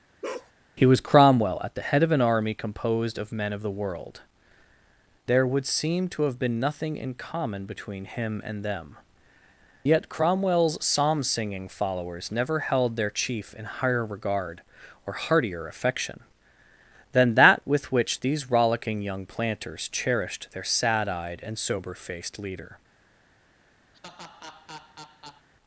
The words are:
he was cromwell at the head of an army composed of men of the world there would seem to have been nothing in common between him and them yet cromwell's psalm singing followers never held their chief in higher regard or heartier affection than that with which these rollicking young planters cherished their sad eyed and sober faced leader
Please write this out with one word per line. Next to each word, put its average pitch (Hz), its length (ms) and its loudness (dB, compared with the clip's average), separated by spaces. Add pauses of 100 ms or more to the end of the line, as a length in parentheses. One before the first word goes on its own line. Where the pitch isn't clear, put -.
(800)
he 131 80 6
was 127 140 6
cromwell 127 640 6
at - 100 -8
the 101 60 -6
head 147 240 2
of 165 80 2
an 139 80 2
army 110 340 2
composed 113 640 -2
of 104 140 -6
men 104 200 -4
of 104 100 -6
the 107 80 -4
world 98 500 -6 (1080)
there 127 200 4
would 135 180 0
seem 175 440 -2
to 151 160 -2
have 127 140 -2
been 120 220 0
nothing 151 380 -4
in 127 160 -6
common 107 500 -6
between 98 400 -10
him 107 400 -4
and 104 180 -8
them 90 340 -6 (920)
yet 156 200 4
cromwell's 175 760 2
psalm 147 380 2
singing 101 440 -4
followers 87 640 -4
never 127 300 -2
held 123 360 0
their 107 140 0
chief - 480 -6
in 110 80 -12
higher 123 400 -2
regard 98 560 -4 (420)
or 98 100 -6
heartier 98 520 0
affection - 540 -4 (920)
than 123 220 6
that 147 320 8
with 143 260 0
which 120 280 2
these 135 320 -2
rollicking 117 500 2
young 95 240 -6
planters 107 680 -6
cherished - 600 -2
their 95 100 -10
sad 110 440 0
eyed 87 360 -6
and 110 140 -8
sober 92 380 -4
faced - 420 -12
leader 95 400 -10 (3000)